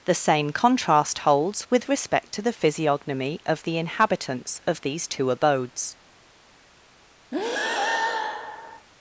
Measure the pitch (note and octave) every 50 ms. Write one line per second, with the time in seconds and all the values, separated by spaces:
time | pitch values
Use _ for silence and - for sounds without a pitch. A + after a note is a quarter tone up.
0 | _ - F3 - - - D#3+ D3+ D3 D3 D3 - - A#3+ B3+ B3 - - D#3+ D3+
1 | C#3+ - - - - D3+ C#3+ C#3+ D3+ F#3 G#3+ - - - B3 B3 - - C#4 -
2 | - - D#3+ - - - - - G#3 A#3+ A3 - - D#3 D3 - D#3+ D3 C#3+ C#3+
3 | - - C#3 C3 C3 C#3 D#3 - - - - - - E3+ E3 E3 E3 D#3+ - -
4 | A3 G#3+ F#3 - - - B2+ B2 - - - - - - D#3+ - - C#3 C#3 E3+
5 | - - - - C3+ B2+ B2+ - D#3 D3+ C#3+ C3 B2+ B2 _ - - - - -
6 | - - - _ _ _ _ _ _ _ _ _ _ _ _ _ _ _ _ _
7 | _ _ _ _ _ _ B3 E4 G#4 A#4 B4 - A5 A5+ A#5 G#5+ G#5 - A4+ A4+
8 | A4+ A4+ A4+ A4 - A5 - - - - - - - A5+ - - - - - -